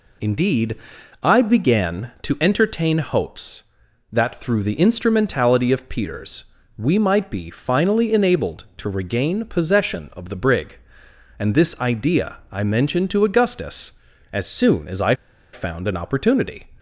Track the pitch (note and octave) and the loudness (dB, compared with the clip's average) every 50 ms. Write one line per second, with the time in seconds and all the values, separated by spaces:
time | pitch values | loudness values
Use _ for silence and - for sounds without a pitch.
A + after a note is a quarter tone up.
0 | _ _ _ _ - G#2+ G#2 G#2+ E3+ G#3 D#3+ A2+ A2+ A2 A2 - - - - - | _ _ _ _ -4 -2 0 0 0 0 2 0 0 -2 -4 -10 -12 -20 -20 -20
1 | - - - _ - C#3+ G3 A#3+ B3+ G#3 A#3+ A3 E3+ C3 A#2 G#2+ F#2 E2+ E2+ F2+ | -20 -20 -16 _ 2 4 4 4 4 4 2 2 4 4 2 2 2 -2 -4 -6
2 | A#2 - - - - - C#3 - D#3 F#3+ G3+ - A3 G#3+ - - E3 D#3+ D#3 D#3+ | -8 -10 -12 -12 -6 -6 -2 0 2 0 4 2 0 0 0 -2 -2 0 0 -2
3 | D3 - - A2 D#2+ - - - - - - - _ _ _ _ _ _ _ _ | -2 -2 -2 -2 -2 -2 -8 -10 -10 -10 -10 -12 _ _ _ _ _ _ _ _
4 | _ _ - A#2 A#2 A#2+ - - - - A#2 G#2+ G2 G#2 G#2 - F3 A3 A3+ - | _ _ 0 0 0 0 -2 -8 -4 -2 -2 0 0 0 2 4 4 4 4 2
5 | - A#3 A3 A3 G#3+ G3 - C#3 B2 A#2+ B2+ B2 B2 B2 C3 B2+ - _ - B2 | 0 2 2 2 0 0 0 2 4 4 4 4 4 2 0 0 -2 _ -6 -4
6 | G#2 D#2+ C#2+ - - - - - - - _ _ _ _ _ - G#2+ C3 F3+ G#3+ | -4 -6 -6 -10 -10 -10 -10 -10 -12 -14 _ _ _ _ _ -4 0 0 2 2
7 | G#3+ F#3+ G3 G#3 G3 - - F#2+ E2+ E2 - - - - B2+ C3+ E3 F#3+ G#3 A3+ | 2 2 2 0 0 -2 -8 -8 -8 -8 -12 -8 -4 -2 0 2 2 2 2 2
8 | A#3 G#3+ A3 G#3+ G3 F#3 F3+ D#3+ A2+ F2 D#2 - - - _ - - G#2 F#2+ G2 | 2 2 2 2 4 2 2 2 0 -4 -4 -8 -18 -20 _ -8 -8 -4 -4 -4
9 | F#2 F2+ A2+ A#2 C3+ D#3 F3+ G#3+ A3+ - - F3 E3 D#3 G3 G#3 - - - F2 | -4 -2 -2 -2 0 0 -2 -4 -6 -4 -2 -2 0 2 2 0 0 -2 -8 -8
10 | D2+ - - F2+ F2+ F2+ G2 F2+ G2+ C3+ B2 F#2+ C#2+ - - - - _ - - | -10 -12 -12 -12 -10 -8 -8 0 2 2 2 2 -2 -8 -18 -20 -20 _ -20 -20
11 | - - - - _ _ - - G#2 G#2+ G#2 C#3+ E3+ - - - B2+ B2 A#2+ A2 | -20 -20 -20 -20 _ _ -8 -2 -2 2 4 4 4 2 2 0 -2 -2 -2 0
12 | G#2 D3+ F3+ C3 D#2 - - - - _ - G2 G#2 G#2 G#2+ A#2 C#3 C#3+ - F3 | 0 0 0 0 -2 -4 -10 -18 -20 _ -6 -4 -2 0 2 2 0 0 0 -2
13 | F#3 F#3 - G3+ G#3 G#3+ F#3+ A#3 B3 A#3 - - D#2 D2 - - - - - _ | -2 0 2 0 0 2 4 2 2 2 -2 -8 -8 -6 -4 -4 -6 -6 -10 _
14 | _ _ _ _ _ _ - G2+ F#2+ - - - B3 B3 C3 F2 D2+ - F#2 F#2+ | _ _ _ _ _ _ -4 -2 -2 0 0 2 4 4 2 2 -2 -6 -4 -2
15 | F#2+ F#2+ B2+ - _ _ _ _ _ _ - - - F2 D#2+ E2 F#2 G#2 F#2 E2+ | 2 0 0 0 _ _ _ _ _ _ -14 -10 -8 -8 -6 -4 -4 -4 -4 -4
16 | F2 - - C3+ - A3 C4+ B3 C#3 - - - - - - - | -4 -4 -4 0 2 2 2 2 0 -2 -6 -14 -20 -20 -20 -20